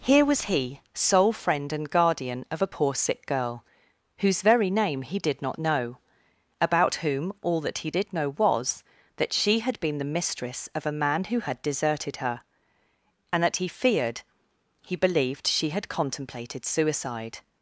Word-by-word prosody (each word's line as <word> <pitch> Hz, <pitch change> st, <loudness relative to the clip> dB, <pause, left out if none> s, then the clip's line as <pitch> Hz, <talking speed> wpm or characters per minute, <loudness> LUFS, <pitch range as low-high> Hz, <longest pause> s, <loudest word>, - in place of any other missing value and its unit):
Here 285 Hz, +3 st, +7 dB
was 285 Hz, -2 st, +2 dB
he, 135 Hz, -8 st, -1 dB, 0.2 s
sole 195 Hz, +2 st, +6 dB
friend 145 Hz, -9 st, -1 dB
and 155 Hz, 0 st, -4 dB
guardian 140 Hz, -6 st, +2 dB
of 160 Hz, -, -5 dB
a 195 Hz, -, 0 dB
poor 140 Hz, -3 st, 0 dB
sick -, -, 0 dB
girl, 120 Hz, -4 st, -3 dB, 0.5 s
whose 195 Hz, -3 st, +3 dB
very 215 Hz, -1 st, +6 dB
name 195 Hz, -10 st, +1 dB
he 195 Hz, +9 st, -5 dB
did 150 Hz, -5 st, -2 dB
not 135 Hz, +4 st, -4 dB
know; 130 Hz, -6 st, -1 dB, 0.6 s
about -, -, +3 dB
whom 150 Hz, +6 st, -1 dB
all 170 Hz, -3 st, 0 dB
that 150 Hz, -, -3 dB
he 155 Hz, -, -5 dB
did 195 Hz, +4 st, -2 dB
know 150 Hz, -4 st, -1 dB
was, 210 Hz, +10 st, +1 dB, 0.3 s
that 455 Hz, -, -1 dB
she 215 Hz, +2 st, +4 dB
had 255 Hz, +2 st, -3 dB
been 150 Hz, -3 st, -2 dB
the 140 Hz, +1 st, -4 dB
mistress 125 Hz, -7 st, -3 dB
of 155 Hz, -, -4 dB
a 150 Hz, -, 0 dB
man 150 Hz, +5 st, 0 dB
who 240 Hz, +4 st, -1 dB
had 130 Hz, -, -5 dB
deserted 150 Hz, 0 st, -1 dB
her, 120 Hz, -2 st, -3 dB, 0.9 s
and 170 Hz, -, +3 dB
that 170 Hz, -, +3 dB
he 185 Hz, 0 st, -1 dB
feared 175 Hz, -, +1 dB, 0.6 s
he 180 Hz, -, -5 dB
believed 150 Hz, -8 st, +1 dB
she 155 Hz, -, +3 dB
had 205 Hz, +6 st, -4 dB
contemplated 130 Hz, -4 st, -5 dB
suicide. 135 Hz, -8 st, -1 dB
155 Hz, 170 wpm, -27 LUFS, 135-190 Hz, 0.9 s, Here